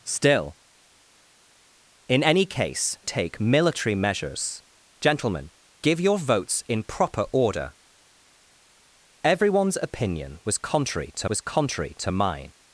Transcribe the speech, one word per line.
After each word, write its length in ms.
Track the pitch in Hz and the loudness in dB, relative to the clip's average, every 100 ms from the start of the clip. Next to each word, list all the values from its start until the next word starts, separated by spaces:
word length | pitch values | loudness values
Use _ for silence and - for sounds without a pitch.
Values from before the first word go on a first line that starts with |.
"Still, 540 | - - 139 131 73 - _ _ _ _ _ _ _ _ _ _ _ _ _ _ - | -6 0 2 2 0 -12 _ _ _ _ _ _ _ _ _ _ _ _ _ _ 0
in 140 | 131 | 2
any 220 | 151 175 | 4 4
case, 540 | 196 - 87 65 - - | 2 0 -2 -2 -6 -6
take 400 | - - 85 - | -6 -4 -4 -2
military 560 | 110 143 170 - 113 98 | 2 4 4 2 0 2
measures. 640 | 101 95 71 - - - _ _ _ _ | 0 -2 -6 -6 -8 -10 _ _ _ _
Gentlemen, 500 | 151 151 117 82 71 _ _ _ | 2 2 -2 -4 -8 _ _ _
give 180 | 147 165 | 0 2
your 180 | 190 202 | 2 2
votes 460 | 139 107 - - - | 2 0 0 -6 -2
in 160 | 110 | -4
proper 380 | - - 185 - 95 | -4 -2 -2 0 0
order." 440 | 131 117 87 65 - _ _ _ _ _ _ _ _ _ _ _ _ _ _ | 2 2 0 -8 -12 _ _ _ _ _ _ _ _ _ _ _ _ _ _
Everyone's 540 | 156 180 208 196 196 - | 2 4 4 4 2 0
opinion 580 | - - 104 82 69 78 | -6 -2 -2 -2 -6 -8
was 140 | - - | -4 -4
contrary 540 | - 156 135 - - - | 0 0 0 -4 -6 -6
to 140 | 95 | -4
was 140 | - | -4
contrary 540 | - - 143 - 78 - | -2 -2 0 -2 -6 -6
to 140 | - | -4
mine. 420 | 92 98 73 69 _ _ | 0 0 -2 -12 _ _